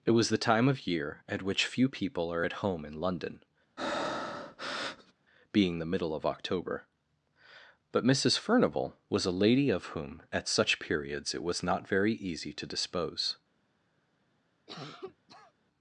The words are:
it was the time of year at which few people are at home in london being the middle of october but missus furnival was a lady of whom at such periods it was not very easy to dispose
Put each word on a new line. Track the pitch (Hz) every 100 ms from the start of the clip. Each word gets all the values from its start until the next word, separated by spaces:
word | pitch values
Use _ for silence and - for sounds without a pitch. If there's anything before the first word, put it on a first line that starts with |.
it | -
was | 117 104
the | 107
time | - 110 127
of | 131 -
year | 85 73 78 -
at | 98
which | 95 95 -
few | - 131
people | - 95 - 85
are | 85
at | 85 -
home | 104 87
in | 73 76
london | 90 87 - - _ _ _ - - 622 - - - - - - - - - - _ _ _ _ _
being | 107 92 85
the |
middle | 82 92 85
of | 76
october | 78 - - 92 - - - _ _ _ _ _ - - - _ _
but | -
missus | 113 135 123 -
furnival | - 240 104 71 65 - _
was | 101
a | 95 90
lady | 104 127 139
of | 90 -
whom | 85 71 78 -
at | 95 -
such | - 107 -
periods | - 82 71 71 73
it | 69
was | 85 87
not | 92 92
very | - 98 104
easy | 113 95 80 76
to | - 80
dispose | - - 92 76 - - - _ _ _ _ _ _ _ _ _ _ _ _ - - 143 - 370 _ _ - - _ _ _